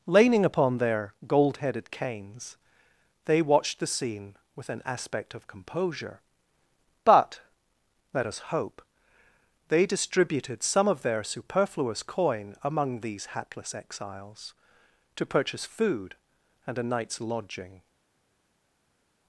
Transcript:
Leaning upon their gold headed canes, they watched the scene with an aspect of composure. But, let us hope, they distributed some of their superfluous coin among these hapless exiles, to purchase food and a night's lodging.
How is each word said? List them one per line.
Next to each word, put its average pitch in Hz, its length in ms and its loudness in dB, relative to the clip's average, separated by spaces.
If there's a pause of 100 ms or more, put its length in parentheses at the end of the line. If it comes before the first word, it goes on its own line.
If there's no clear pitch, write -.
Leaning 214 360 8
upon 131 340 2
their 110 360 0 (140)
gold 143 300 4
headed 123 340 -6
canes, 110 640 -10 (720)
they 160 160 4
watched 147 380 4
the 160 80 -4
scene 104 480 -6 (200)
with - 140 -12
an 120 160 -8
aspect 120 500 -6
of - 120 -16
composure. 117 720 -6 (840)
But, - 360 6 (720)
let 120 140 -2
us - 220 -8
hope, 127 340 -4 (840)
they 170 180 6
distributed 160 760 0
some 196 240 4
of 165 140 0
their 113 200 0
superfluous 135 800 -2
coin 107 600 -2
among 143 360 -2
these 104 340 -8
hapless - 400 -10
exiles, 101 800 -14 (640)
to - 100 -2
purchase - 400 0
food 127 500 -2 (500)
and 123 120 -6
a 123 60 -4
night's 120 360 -4
lodging. 98 600 -8 (1500)